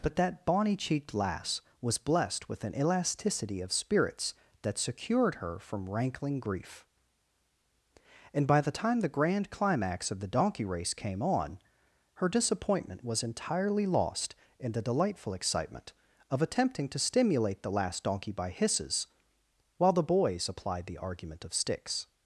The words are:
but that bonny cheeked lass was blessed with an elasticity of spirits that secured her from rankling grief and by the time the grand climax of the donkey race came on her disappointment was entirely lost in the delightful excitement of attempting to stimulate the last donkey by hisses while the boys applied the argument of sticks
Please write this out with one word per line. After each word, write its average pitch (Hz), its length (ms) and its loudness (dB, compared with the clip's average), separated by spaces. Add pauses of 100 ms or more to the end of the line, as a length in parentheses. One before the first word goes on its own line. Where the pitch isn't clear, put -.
but 147 140 0
that 180 300 0
bonny 202 300 4
cheeked 151 380 -2
lass 92 480 -2 (180)
was 117 180 0
blessed 143 520 0
with - 140 -6
an 101 120 -4
elasticity 156 840 -2
of 92 100 -6
spirits - 640 0 (280)
that 104 160 -2
secured 226 580 0
her 87 240 -6
from 95 300 -6
rankling 131 500 -2
grief - 460 -6 (1500)
and 147 140 4
by 147 140 10
the 147 100 2
time 233 300 2
the 170 80 0
grand 180 420 2
climax 110 580 0
of 98 100 -4
the 101 80 -6
donkey 127 380 2
race 87 280 -4
came 98 280 -4
on 123 380 -2 (540)
her 185 160 0
disappointment 196 760 0
was 117 200 -2
entirely 190 600 -2
lost 131 500 0 (240)
in 123 120 -4
the 113 100 -2
delightful 131 520 -2
excitement - 600 -4 (360)
of 135 120 0
attempting 202 480 0
to 147 100 -6
stimulate 139 640 2
the 101 100 -4
last 95 320 0
donkey 101 280 -2
by 92 200 -4
hisses - 560 0 (680)
while 185 160 6
the 175 100 4
boys 147 460 2
applied 90 380 -6
the 87 100 -10
argument 85 480 -8
of 85 80 -10
sticks - 540 -4 (180)